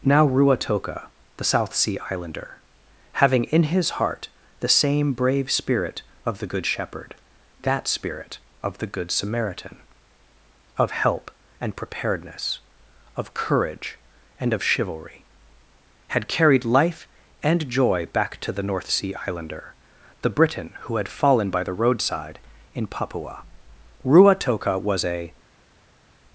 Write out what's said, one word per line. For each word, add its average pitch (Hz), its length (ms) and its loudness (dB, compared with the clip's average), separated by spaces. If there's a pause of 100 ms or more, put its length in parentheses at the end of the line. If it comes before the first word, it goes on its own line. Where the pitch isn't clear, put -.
Now 147 240 6
Ruatoka, 127 800 2 (280)
the - 60 -8
South 113 320 0
Sea 98 240 0 (100)
islander, 85 540 -8 (500)
having 131 320 4
in 165 180 4
his 165 280 0
heart - 380 -4 (300)
the 120 80 -4
same 147 460 2
brave 131 380 0
spirit 98 500 -2 (240)
of 104 140 -4
the 98 80 -4
Good 92 200 -4
Shepherd - 500 -6 (480)
that 135 220 -2
spirit - 540 -6 (240)
of 98 140 -4
the 110 100 -6
Good 90 240 -6
Samaritan, 104 720 -4 (960)
of 120 140 2
help - 400 -2 (280)
and 117 160 -6
preparedness, - 840 -6 (560)
of - 180 -6
courage 90 640 -2 (420)
and 120 140 0
of 101 100 -4
chivalry, 87 600 -4 (840)
had 107 180 -2
carried 143 360 4
life 143 440 2 (340)
and 160 260 2
joy 113 460 2
back - 280 -2
to 113 100 -4
the 98 100 -4
North 95 300 -4
Sea 95 240 -4 (100)
islander, 80 480 -8 (480)
the 120 80 0
Briton 110 520 0
who 113 160 -4
had 101 120 -4
fallen 120 400 4
by 92 140 0
the 92 100 -4
roadside 92 640 -2 (380)
in 113 100 -4
Papua. - 560 -8 (600)
Ruatoka 135 760 6
was 98 240 0
a 87 300 -4 (1000)